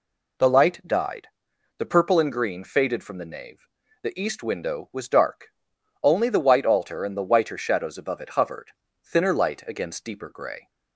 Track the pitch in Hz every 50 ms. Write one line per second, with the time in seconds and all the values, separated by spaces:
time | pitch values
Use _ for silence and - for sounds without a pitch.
0 | _ _ _ _ _ _ _ _ 131 131 127 131 147 180 175 - _ - 113 -
1 | 78 73 - - _ _ _ _ _ _ _ _ _ _ _ _ 113 - - 175
2 | 170 - 190 170 156 147 117 123 120 104 90 90 92 - - 143 139 127 120 104
3 | - - 98 90 87 82 80 71 64 60 - _ _ _ _ _ _ _ _ _
4 | - 113 - 185 196 214 - - 123 113 101 87 78 80 73 73 - _ - 131
5 | 127 - - 127 90 64 - _ - _ _ _ _ _ _ _ _ _ _ _
6 | - 143 160 202 226 247 214 180 139 135 127 135 - 110 107 95 87 - 85 80
7 | 95 101 98 98 98 92 113 117 107 - 98 85 - - 107 87 82 80 76 95
8 | 78 92 90 80 73 - - 143 123 - 64 55 - - _ _ _ _ _ _
9 | _ _ - 165 180 196 165 117 90 78 73 - - - - 107 92 85 87 -
10 | _ 117 104 101 90 76 _ - 69 62 52 - _ _ _ _ _ _ _